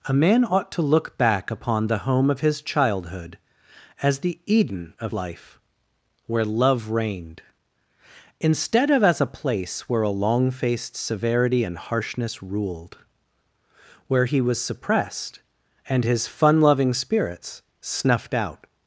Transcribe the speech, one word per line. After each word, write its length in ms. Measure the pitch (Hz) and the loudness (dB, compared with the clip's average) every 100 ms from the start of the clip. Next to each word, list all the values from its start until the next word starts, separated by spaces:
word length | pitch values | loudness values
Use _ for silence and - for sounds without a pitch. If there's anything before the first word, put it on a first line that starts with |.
| - | 0
A 60 | |
man 300 | 139 165 240 | 2 4 4
ought 280 | 233 185 - | 2 0 -2
to 100 | - | -4
look 340 | 151 156 - - | 2 2 0 0
back 320 | 120 101 - | 0 0 -4
upon 340 | 107 - 110 | -6 -2 0
the 140 | 107 107 | 0 0
home 320 | 98 131 135 | 0 2 2
of 80 | 139 | 2
his 220 | 156 151 | 0 -2
childhood 760 | - 156 127 98 85 92 85 - _ _ _ - - - | -4 0 0 0 -6 -10 -12 -16 _ _ _ -20 -20 -2
as 180 | 143 139 | -2 0
the 200 | 180 - - | -4 -6 0
Eden 460 | 226 147 95 85 - | 2 2 -4 -10 -8
of 140 | 110 | -6
life, 440 | 104 90 82 - - _ _ _ _ _ _ - | -4 -6 -10 -18 -20 _ _ _ _ _ _ -4
where 160 | 117 | -2
love 460 | 107 110 131 127 110 | 0 2 2 2 0
reigned, 520 | 113 110 95 82 82 - _ _ _ _ _ _ - - _ | -2 -2 -6 -10 -16 -20 _ _ _ _ _ _ -20 -20 _
instead 500 | 160 156 - 226 285 | 0 0 2 2 4
of 140 | 277 | 4
as 160 | 196 165 | 4 4
a 120 | 127 | -2
place 540 | - 143 104 90 - - | -2 -2 -2 -4 -10 -2
where 140 | 117 | 0
a 80 | 107 | 0
long 420 | 98 101 120 127 | 0 2 2 0
faced 460 | 127 123 120 - - | 0 -2 -2 -6 -10
severity 680 | - 107 117 120 123 123 | -6 -2 0 2 2 2
and 140 | 101 85 | 0 -4
harshness 680 | - 117 113 - 117 - | -4 -4 -4 -6 -6 -8
ruled, 540 | 95 101 101 82 85 - _ _ _ _ _ _ _ _ - - _ | -6 -4 -4 -6 -12 -20 _ _ _ _ _ _ _ _ -20 -20 _
where 160 | 131 | 2
he 160 | 123 139 | 2 2
was 180 | 123 120 | 0 -2
suppressed 800 | - 117 - 214 92 - - - _ _ _ _ - | -4 -8 -2 -2 -2 -10 -14 -16 _ _ _ _ -2
and 160 | 131 | 0
his 220 | 113 117 - | 0 -2 -4
fun 340 | - 151 156 | 2 4 6
loving 320 | 151 135 131 | 6 4 2
spirits 680 | 123 - 220 107 87 - - _ _ | -2 -2 -2 -2 -6 -14 -18 _ _
snuffed 540 | - - 135 117 - | -10 -2 2 0 0
out. 320 | 123 95 71 - _ | -4 -4 -8 -20 _